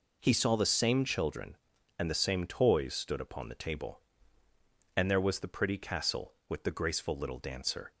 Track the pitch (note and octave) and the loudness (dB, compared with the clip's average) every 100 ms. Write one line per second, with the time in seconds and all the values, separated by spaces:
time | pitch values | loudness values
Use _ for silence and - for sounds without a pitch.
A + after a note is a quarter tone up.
0 | _ _ C#3 A#2 A#2+ A2 G2 - A#2 C3 | _ _ 2 4 4 4 4 4 4 2
1 | C3 - D#2 A#1 G1+ - _ _ _ - | 2 0 0 -2 -12 -16 _ _ _ -4
2 | E2+ D#2 - F#2+ F2 - B2+ E2 C2+ - | -2 0 0 0 -2 4 6 6 2 -6
3 | - C#2 C2 - A1+ - E2 D2+ A#1+ - | -4 -6 -6 -10 -10 -8 -6 -6 -6 -10
4 | _ _ _ _ _ _ _ _ _ - | _ _ _ _ _ _ _ _ _ -2
5 | F#2 G2 F#2+ - F#2+ - G2 G2 - E2+ | 2 4 2 0 -6 -2 -2 -2 -6 -4
6 | - - - _ _ - - D#2+ E2 - | -4 -4 -8 _ _ -4 -4 -2 -2 -2
7 | - C#2+ C#2 B1+ C2+ B1+ - - G1+ _ | -4 -4 -4 -6 -8 -6 -6 -6 -10 _